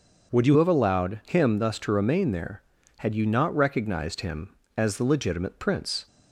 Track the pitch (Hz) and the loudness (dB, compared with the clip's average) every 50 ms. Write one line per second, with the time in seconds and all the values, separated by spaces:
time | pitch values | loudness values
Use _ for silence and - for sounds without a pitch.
0 | _ _ _ _ _ _ - 123 120 135 147 147 165 180 175 143 113 98 95 92 | _ _ _ _ _ _ 0 2 4 6 6 6 4 4 2 2 2 2 2 0
1 | 90 92 107 104 _ - - 180 156 123 107 101 113 110 107 - - - 107 101 | 0 -2 -4 -10 _ -2 0 2 2 2 2 2 0 -2 -4 -4 -2 0 0 2
2 | 98 110 151 190 202 139 95 85 82 - 107 - _ _ _ _ _ _ _ - | 2 2 0 0 0 0 -2 -4 -6 -8 -12 -14 _ _ _ _ _ _ _ -6
3 | - 110 110 107 107 107 107 120 151 175 - 147 139 139 - 139 107 110 92 80 | -4 -2 -2 0 0 2 2 2 0 0 0 0 0 0 0 -4 -4 -2 -4 -4
4 | 76 - - - - 87 78 78 82 - _ _ _ _ _ - 110 110 98 - | -4 -6 -6 -6 -8 -6 -6 -8 -10 -12 _ _ _ _ _ -2 -2 -2 0 -2
5 | 123 127 151 139 - 98 80 87 90 - - _ - 208 180 - - - - - | 0 0 0 0 0 -4 -2 -2 -4 -6 -8 _ -4 -4 -4 -2 -6 -8 -8 -8
6 | - _ _ _ _ _ | -10 _ _ _ _ _